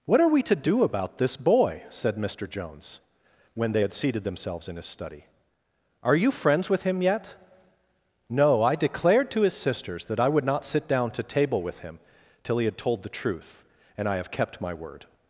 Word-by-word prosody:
"What -, -, +5 dB
are 335 Hz, -, +7 dB
we 305 Hz, -4 st, +5 dB
to 210 Hz, -, +3 dB
do 230 Hz, +4 st, +2 dB
about 95 Hz, +1 st, -2 dB
this 130 Hz, 0 st, 0 dB
boy?" -, -, +3 dB
said 105 Hz, -, -3 dB
Mister 105 Hz, -2 st, -5 dB
Jones, -, -, -10 dB, 0.5 s
when 115 Hz, -1 st, -2 dB
they 110 Hz, -, +3 dB
had 100 Hz, -1 st, 0 dB
seated 120 Hz, -8 st, -2 dB
themselves 90 Hz, -3 st, -6 dB
in 90 Hz, -, -9 dB
his 85 Hz, -, -11 dB
study. -, -, -8 dB, 0.8 s
"Are 145 Hz, -, +5 dB
you 255 Hz, +10 st, +4 dB
friends 155 Hz, -, +2 dB
with 190 Hz, -2 st, +1 dB
him 185 Hz, -1 st, 0 dB
yet?" 195 Hz, +2 st, 0 dB, 0.9 s
"No; 140 Hz, -1 st, +4 dB
I 120 Hz, -, +4 dB
declared 170 Hz, -, +3 dB
to 220 Hz, -, 0 dB
his 195 Hz, -3 st, +4 dB
sisters 100 Hz, -10 st, -4 dB
that 110 Hz, +1 st, -4 dB
I 125 Hz, -, +5 dB
would 150 Hz, -1 st, +3 dB
not 140 Hz, +1 st, -1 dB
sit 150 Hz, +1 st, -1 dB
down 125 Hz, -4 st, 0 dB
to -, -, -5 dB
table 140 Hz, -8 st, 0 dB
with 90 Hz, -, -8 dB
him 80 Hz, -2 st, -14 dB, 0.4 s
till 115 Hz, -, -1 dB
he 115 Hz, -, +1 dB
had 110 Hz, -, -2 dB
told 120 Hz, -2 st, -2 dB
the -, -, -10 dB
truth, -, -, -6 dB, 0.3 s
and 105 Hz, 0 st, -2 dB
I 95 Hz, -, -1 dB
have 90 Hz, 0 st, -8 dB
kept -, -, -3 dB
my 90 Hz, -1 st, -5 dB
word." 80 Hz, 0 st, -14 dB
130 Hz, 210 wpm, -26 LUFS, 100-170 Hz, 0.9 s, are